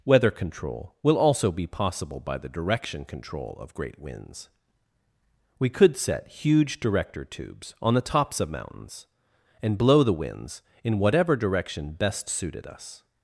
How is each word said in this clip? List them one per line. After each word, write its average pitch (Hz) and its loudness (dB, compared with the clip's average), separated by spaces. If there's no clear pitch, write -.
Weather 120 6
control 76 -8
will 151 6
also 131 4
be 85 -4
possible 80 -4
by 67 -6
the 69 -10
direction 82 -4
control 65 -10
of - -14
great - -8
winds. 60 -14
We 127 0
could 175 6
set - -4
huge 151 2
director 95 -2
tubes - -14
on 113 2
the 123 4
tops 139 -2
of 80 -2
mountains, - -12
and 110 0
blow 135 6
the 107 4
winds 60 -6
in 107 0
whatever 147 4
direction 92 -2
best 95 -4
suited 69 -8
us. - -18